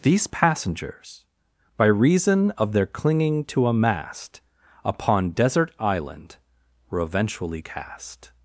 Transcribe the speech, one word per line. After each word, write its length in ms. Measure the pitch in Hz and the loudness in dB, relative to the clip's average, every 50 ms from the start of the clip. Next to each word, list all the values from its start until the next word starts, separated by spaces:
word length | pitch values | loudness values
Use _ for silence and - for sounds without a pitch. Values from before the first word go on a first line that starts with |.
These 260 | - 135 175 208 - | 4 4 2 2 0
passengers, 960 | - - - - 165 156 - - - 165 - - - - - - - - - _ _ _ _ _ _ _ _ _ _ _ | -4 -2 0 0 0 0 0 -4 -6 -6 -6 -8 -12 -14 -16 -20 -20 -20 -20 _ _ _ _ _ _ _ _ _ _ _
by 100 | - 113 | 2 4
reason 640 | 107 104 101 117 151 180 185 - 202 196 196 196 202 | 4 6 4 4 4 4 4 4 4 4 4 2 0
of 220 | - - 110 104 | 0 0 -2 0
their 140 | 104 104 95 | 2 0 0
clinging 580 | - - - - 151 156 160 156 156 151 151 151 | 0 -4 -2 -2 0 0 2 0 0 0 -2 -4
to 200 | - - 139 123 | -2 0 0 2
a 80 | 120 117 | 2 2
mast, 640 | 113 110 117 101 80 - - - - - - - - _ _ _ _ _ _ _ _ _ 104 | 2 2 2 0 -2 -6 -12 -14 -18 -18 -20 -20 -20 _ _ _ _ _ _ _ _ _ -6
Upon 440 | - - - - 107 98 92 87 | -6 -2 0 2 2 2 2 0
desert 400 | 82 - 117 131 - 165 165 165 _ _ | 0 2 0 2 2 0 0 0 _ _
island 580 | 113 104 98 87 73 71 78 - 78 80 - _ _ _ _ _ _ _ _ _ _ _ | -2 -2 0 -2 -4 -8 -12 -16 -18 -20 -20 _ _ _ _ _ _ _ _ _ _ _
were 120 | 95 87 | -4 -4
eventually 600 | 82 80 85 98 107 107 - - 92 82 82 | -4 -2 0 -2 -2 -2 -4 -8 -8 -6 -6
cast. 720 | 80 78 - - 73 - - - - - - - _ - - _ _ | -8 -10 -10 -12 -12 -12 -12 -16 -18 -18 -20 -20 _ -20 -20 _ _